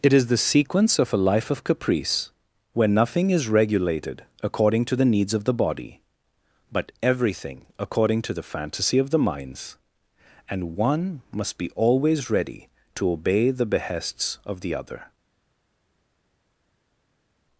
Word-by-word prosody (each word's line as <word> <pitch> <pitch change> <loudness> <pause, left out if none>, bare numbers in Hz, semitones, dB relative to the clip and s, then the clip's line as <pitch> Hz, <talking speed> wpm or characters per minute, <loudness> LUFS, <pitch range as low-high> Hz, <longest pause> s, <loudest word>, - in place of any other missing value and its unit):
It 140 -1 +6
is 135 -3 +6
the 120 0 +2
sequence 185 - +4
of 125 - +1
a - - +4
life 100 +3 +2
of - - -3
caprice, - - 0 0.4
where 115 -2 +3
nothing 115 - +2
is 170 -9 +2
regulated 105 -7 +1 0.2
according 110 +2 +2
to 130 - -1
the 130 +1 +3
needs 105 -4 +2
of 105 -2 -2
the 125 - +2
body, 120 - -3 0.7
but - - -3
everything 110 - -1
according 110 0 0
to - - -4
the - - -8
fantasy 85 - -1
of 135 +1 +1
the 160 - +4
minds 70 - -4 0.7
and 90 -4 -5
one 150 - -1
must 105 0 -5
be 90 - -6
always 135 +5 +2
ready - - -2 0.3
to - - -1
obey 95 +9 +2
the 125 -2 -1
behests 110 - -3
of 100 -3 -7
the - - -5
other. - - -11
110 Hz, 145 wpm, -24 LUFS, 100-130 Hz, 0.7 s, It